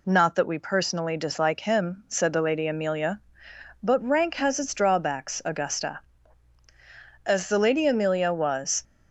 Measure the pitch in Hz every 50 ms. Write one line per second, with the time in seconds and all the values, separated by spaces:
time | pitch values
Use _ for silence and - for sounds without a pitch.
0 | _ 190 190 185 170 170 - 190 175 - 165 156 - - 196 190 170 - - 170
1 | 165 165 160 156 156 - - - 156 156 160 - - 202 226 220 180 175 190 -
2 | - _ - - 175 165 156 160 160 156 160 156 156 156 156 156 156 156 156 156
3 | 151 160 202 208 _ - - - - - - - - - - _ - 196 254 262
4 | 220 247 285 311 339 339 - - 277 277 269 294 285 269 - - 202 196 190 180
5 | 156 151 139 135 - - - - - 170 160 151 143 139 - - - 147 143 -
6 | _ _ _ _ _ _ _ _ _ _ _ _ _ - _ - - - - -
7 | - - - - _ - 202 190 185 - 208 208 208 220 262 311 311 294 254 220
8 | 208 190 185 180 180 175 175 165 156 147 135 165 180 180 - - - _ _ _
9 | _ _